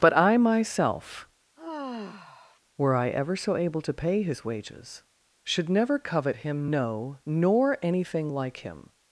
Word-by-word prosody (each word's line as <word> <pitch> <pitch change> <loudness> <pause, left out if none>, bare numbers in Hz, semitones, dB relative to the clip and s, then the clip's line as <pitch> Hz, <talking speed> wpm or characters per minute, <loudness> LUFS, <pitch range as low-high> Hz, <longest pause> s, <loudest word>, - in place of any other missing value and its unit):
But 165 -2 +8
I 200 +8 +7
myself, 225 -2 +1 1.5
were 135 -2 +3
I 125 0 +1
ever 175 +10 -2
so 190 0 -1
able 170 -2 -1
to 150 - -3
pay 175 +9 0
his 150 - -5
wages, 110 -2 -9 0.4
should 175 -2 0
never 235 +10 +2
covet 155 - -2
him 145 0 -3
no, 130 -1 -3
nor 200 - +3
anything 170 -3 -1
like 135 -4 -5
him. - - -14
160 Hz, 140 wpm, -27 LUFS, 140-190 Hz, 1.5 s, But